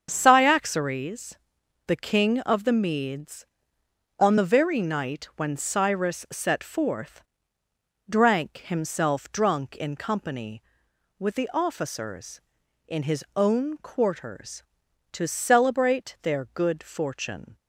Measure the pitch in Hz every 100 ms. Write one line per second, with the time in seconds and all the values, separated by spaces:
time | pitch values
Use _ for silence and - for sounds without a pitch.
0 | - - 262 262 269 311 - 160 143 131
1 | 139 226 - - _ _ _ _ - 170
2 | - 208 208 247 - 208 220 233 185 147
3 | 135 139 147 - - _ _ _ _ _
4 | _ - 202 208 180 247 339 285 170 151
5 | 131 147 - - 151 143 - 202 196 196
6 | 180 170 - - - 156 - - 277 113
7 | - - _ _ _ _ _ _ _ _
8 | - 214 233 190 143 - - 165 160 -
9 | 156 139 - - 214 151 135 - 147 143
10 | - 214 - 131 110 117 _ _ _ _
11 | _ _ 196 254 254 311 349 - 156 -
12 | 110 92 - - _ _ _ _ _ 160
13 | 143 151 - - 202 226 285 311 - -
14 | 214 170 120 98 - - _ _ _ _
15 | _ - 165 - - 240 254 254 254 262
16 | - - 170 143 131 - 170 160 - -
17 | 147 127 - 90 - -